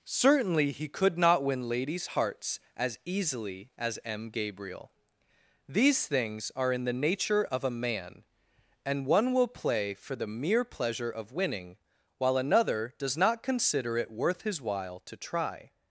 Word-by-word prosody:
Certainly 190 Hz, -, +4 dB
he 150 Hz, +3 st, -6 dB
could 190 Hz, +4 st, +1 dB
not 170 Hz, -3 st, +6 dB
win 130 Hz, -3 st, -1 dB
ladies' 135 Hz, +9 st, -2 dB
hearts -, -, -2 dB, 0.2 s
as 125 Hz, -3 st, -2 dB
easily 130 Hz, -, -3 dB
as 115 Hz, -2 st, -3 dB
M. 110 Hz, 0 st, -6 dB
Gabriel. 105 Hz, -4 st, -6 dB, 0.8 s
These 260 Hz, -, +4 dB
things 110 Hz, -, -1 dB
are 130 Hz, -1 st, +1 dB
in 125 Hz, 0 st, -3 dB
the 125 Hz, 0 st, 0 dB
nature 190 Hz, +10 st, +2 dB
of 130 Hz, 0 st, -3 dB
a 130 Hz, -, +1 dB
man, 120 Hz, -7 st, -4 dB, 0.6 s
and 140 Hz, 0 st, -1 dB
one 230 Hz, -, +4 dB
will 250 Hz, -1 st, +5 dB
play 105 Hz, -, -1 dB
for 135 Hz, +7 st, -8 dB
the 115 Hz, -, -5 dB
mere 155 Hz, -, +1 dB
pleasure 120 Hz, -, -3 dB
of 110 Hz, -1 st, -8 dB
winning, 100 Hz, -, -3 dB, 0.4 s
while 130 Hz, 0 st, +2 dB
another 130 Hz, -, +2 dB
does 135 Hz, -2 st, -1 dB
not 225 Hz, +7 st, +3 dB
consider 145 Hz, -, +1 dB
it 120 Hz, -, -2 dB
worth 145 Hz, +11 st, -1 dB
his 205 Hz, -9 st, -3 dB
while 95 Hz, -5 st, -4 dB
to -, -, -13 dB
try. -, -, -4 dB
130 Hz, 160 wpm, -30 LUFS, 115-175 Hz, 0.8 s, not